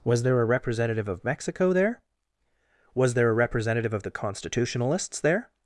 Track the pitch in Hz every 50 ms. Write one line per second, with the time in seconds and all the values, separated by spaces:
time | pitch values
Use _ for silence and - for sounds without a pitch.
0 | _ 117 120 117 120 127 127 123 117 110 123 123 - 127 113 113 117 113 113 110
1 | 104 104 90 87 - 120 139 - - - 170 - 185 185 185 185 190 214 240 -
2 | _ _ _ _ _ _ _ _ _ _ _ _ _ _ _ _ _ _ _ 123
3 | 131 127 117 123 120 117 110 117 120 120 - 120 107 113 113 117 113 107 110 101
4 | - 95 _ - - 104 98 - - 82 - 117 123 - - 123 120 131 156 196
5 | - - - - - 147 170 214 247 _ _ _ _